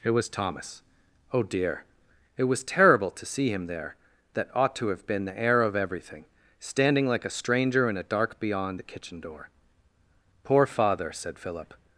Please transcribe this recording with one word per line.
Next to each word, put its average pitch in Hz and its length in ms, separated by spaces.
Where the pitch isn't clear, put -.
It 117 80
was 113 180
Thomas. 90 520
Oh 123 120
dear! 90 420
it 131 80
was 127 180
terrible 135 480
to - 140
see 139 260
him 92 160
there, 82 300
that - 220
ought 127 220
to 117 100
have 92 180
been 101 200
the 95 120
heir 117 240
of 107 140
everything, 90 500
standing 139 480
like 120 180
a - 40
stranger 127 600
in 101 80
a 90 60
dark 110 360
beyond 95 400
the 90 60
kitchen - 380
door." 80 300
"Poor 139 220
father!" 92 460
said - 260
Philip. 85 360